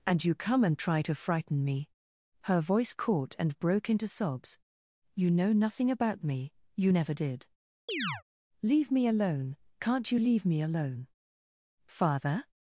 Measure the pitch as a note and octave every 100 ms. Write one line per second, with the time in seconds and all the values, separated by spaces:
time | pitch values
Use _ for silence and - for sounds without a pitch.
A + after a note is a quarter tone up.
0 | - F3 E3+ D#3+ G3+ C4 G3+ D3+ - D#3+
1 | D3+ D3+ - E3 - C#3+ C#3 C#3 D3 _
2 | _ _ _ _ - F3+ D#3 G3+ A#3+ -
3 | - F3 C3 - E3 D3 E3+ G3+ - G#3+
4 | G#3+ - F#3+ B2+ - - _ _ _ _
5 | _ - F3+ F3 F#3+ G#3+ G#3+ - B3+ B3+
6 | A3+ - D3+ C3 C#3 _ _ - F#3+ F3+
7 | D#3 D3+ D3 B2 - _ _ _ - -
8 | - F5+ _ _ _ _ G#3+ D4+ D4 C4
9 | A#3+ A3 G3 C#3+ C3+ C#3 - _ A3+ B3+
10 | A3 A#3+ A#3 A3+ F3+ D#3 D#3 E3 C#3+ B2
11 | B2+ _ _ _ _ _ _ _ _ -
12 | E3+ C#3 C#3+ F3+ - _